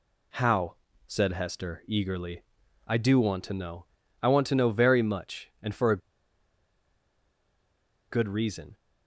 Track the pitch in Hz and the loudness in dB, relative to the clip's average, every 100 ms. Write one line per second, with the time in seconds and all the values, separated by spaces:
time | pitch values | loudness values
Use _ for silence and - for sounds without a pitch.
0 | _ _ _ - 123 104 87 - _ _ | _ _ _ -2 0 2 -2 -10 _ _
1 | _ - 98 90 90 - 90 82 - 107 | _ 0 0 0 -6 -6 -8 -8 -4 -2
2 | 95 92 87 85 _ _ _ _ - 113 | -2 -4 -6 -10 _ _ _ _ -4 -2
3 | 117 135 107 95 - 98 87 85 - _ | 4 4 4 0 -4 -6 -6 -10 -16 _
4 | _ _ 120 139 135 135 123 104 123 127 | _ _ 2 2 2 2 2 4 4 6
5 | 110 95 - - - _ 110 - 120 98 | 2 -2 -6 -16 -18 _ -8 0 0 0
6 | _ _ _ _ _ _ _ _ _ _ | _ _ _ _ _ _ _ _ _ _
7 | _ _ _ _ _ _ _ _ _ _ | _ _ _ _ _ _ _ _ _ _
8 | _ 120 107 101 110 - 73 - _ _ | _ -2 -2 -2 -4 -6 -16 -20 _ _